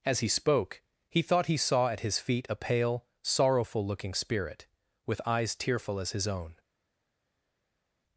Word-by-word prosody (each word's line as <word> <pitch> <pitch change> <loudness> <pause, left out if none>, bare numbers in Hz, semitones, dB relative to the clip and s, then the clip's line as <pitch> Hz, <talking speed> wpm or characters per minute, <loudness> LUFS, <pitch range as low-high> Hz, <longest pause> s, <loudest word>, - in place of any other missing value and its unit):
As 130 -3 +2
he 115 - 0
spoke, - - +2 0.3
he 170 - +3
thought 175 +1 +3
he 165 -2 +1
saw 125 -2 +3
at 110 - -4
his 105 -2 0
feet 125 0 -2
a - - -1
pale, 120 0 0 0.2
sorrowful 125 -6 +2
looking 100 -1 -5
spirit, - - -3 0.4
with - - -3
eyes 115 -2 0
tearful 110 -6 -2
as 95 -1 -3
his 105 -1 -1
own. 90 -5 -6
115 Hz, 155 wpm, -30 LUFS, 100-130 Hz, 0.4 s, he